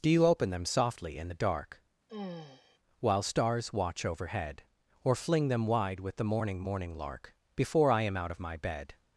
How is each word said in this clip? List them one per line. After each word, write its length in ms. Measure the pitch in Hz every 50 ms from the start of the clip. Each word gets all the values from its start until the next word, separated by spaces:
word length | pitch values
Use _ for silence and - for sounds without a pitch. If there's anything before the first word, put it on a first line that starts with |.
Do 80 | - 156
you 160 | 160 165 165
open 240 | 165 170 - 120 98
them 160 | 90 87 90
softly 540 | - - 131 120 120 - - 87 80 - 69
in 100 | 82
the 80 | 90 87
dark, 480 | - 110 101 85 76 71 _ - _ _ _ _ _ _ _ 220 208 196 185 175 165 156 143 135 131 _ _ _ _ _ _ _ _
While 240 | - 113 95 101 101
stars 500 | - - 156 120 113 117 120 117 - -
watch 320 | 104 92 87 82 - -
overhead? 560 | 98 82 - 92 82 - 104 82 73 73 - _ _ _ _ _ _ _ _ _
Or 120 | 135 123
fling 320 | - - - 170 156 147
them 180 | 135 123 117 113
wide 340 | 107 113 117 101 95 95 90
with 180 | 92 95 -
the 60 | - 113
morning 360 | 104 107 95 110 104 95 90
morning 360 | 92 98 101 95 90 85 82
lark, 400 | 78 73 69 67 - - - _ _ _ _ _
Before 340 | - 131 - - 165 151 139
I 140 | 117 110 110
am 120 | 101 98
out 140 | 92 87 85
of 100 | 85 -
my 180 | 90 82 82
bed? 360 | 78 - 92 80 73 73 - - _ _ _ _